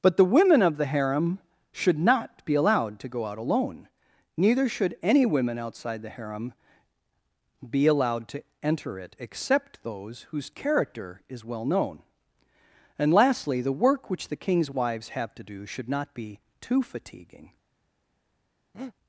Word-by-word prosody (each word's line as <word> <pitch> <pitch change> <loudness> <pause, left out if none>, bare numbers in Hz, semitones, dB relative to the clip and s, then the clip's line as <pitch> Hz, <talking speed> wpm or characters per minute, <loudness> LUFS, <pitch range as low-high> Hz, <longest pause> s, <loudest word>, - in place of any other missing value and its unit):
But 185 -2 +5
the 190 - +9
women 315 - +7
of 170 -5 +3
the 150 -1 0
harem 145 +6 0 0.3
should 175 -5 +1
not 235 +7 +2
be 150 - +1
allowed 115 -7 +2
to 130 - -10
go 120 -2 -5
out 105 0 -7
alone, 110 - -2 0.5
neither 235 +10 +4
should 195 -6 -2
any 255 +8 +5
women 125 - 0
outside 115 -1 -7
the 110 - -11
harem 110 +2 -9 1.1
be 140 +4 +1
allowed 125 -7 +2
to 145 +5 -9 0.2
enter 150 -9 -2
it 90 -1 -13
except 265 - -2
those 110 +1 -10
whose 145 -3 -6
character 95 - -3
is 120 -4 -12
well 115 -1 -7
known. - - -1 1.0
And 150 +2 +3
lastly 200 - +4
the 135 +2 -1
work 265 - +2
which 185 - -5
the 150 - -4
King's 170 -4 0
wives 120 -4 -3
have - - -6
to - - -14
do 100 0 -13
should 125 +4 -9
not 140 +1 -4
be 105 -3 -11 0.2
too 260 +2 +1
fatiguing. 255 - -14
140 Hz, 155 wpm, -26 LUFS, 115-185 Hz, 1.1 s, the